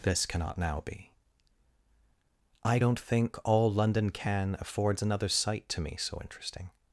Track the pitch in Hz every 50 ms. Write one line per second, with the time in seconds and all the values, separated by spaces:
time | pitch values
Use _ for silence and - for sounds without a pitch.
0 | - 95 90 - - - - 85 80 - - - 87 80 73 76 - - - -
1 | - - _ _ _ _ _ _ _ _ _ _ _ _ _ _ _ _ _ _
2 | _ _ _ _ _ _ _ _ _ _ _ _ - 113 120 123 120 120 123 -
3 | - - 120 117 117 113 - - _ 113 110 110 113 110 101 104 107 110 107 110
4 | 107 101 - - - 104 101 98 95 98 95 - - - - - 104 104 101 -
5 | 104 107 104 101 104 98 - - - 107 107 - - - - - 80 73 - -
6 | - - - - - - - - - - - - 90 90 _ _ _ _